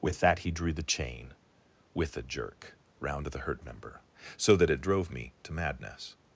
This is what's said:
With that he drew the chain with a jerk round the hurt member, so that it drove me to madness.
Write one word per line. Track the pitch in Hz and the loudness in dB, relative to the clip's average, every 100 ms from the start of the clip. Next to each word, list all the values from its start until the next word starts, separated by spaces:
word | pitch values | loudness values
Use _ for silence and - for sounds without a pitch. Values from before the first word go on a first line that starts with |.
With | 78 - | -2 4
that | 90 85 | 4 4
he | 87 | -2
drew | 85 85 | -2 -2
the | 78 | -2
chain | 76 - 64 58 62 - _ _ _ _ _ | -2 -2 -2 -8 -16 -20 _ _ _ _ _
with | - 80 - | -2 -2 -2
a | |
jerk | 62 69 52 - - - _ _ | -8 -6 -6 -10 -20 -20 _ _
round | 71 71 73 | -6 -4 -6
the | 73 | -6
hurt | - - | -6 -6
member, | 58 53 - - _ - - | -8 -12 -14 -16 _ -20 -18
so | - - | 0 6
that | 98 82 | 8 8
it | 71 | 4
drove | 92 98 87 | 4 2 2
me | 64 60 _ | -6 -10 _
to | - | -10
madness. | 78 80 64 52 - - - _ | -4 -4 -4 -10 -12 -16 -18 _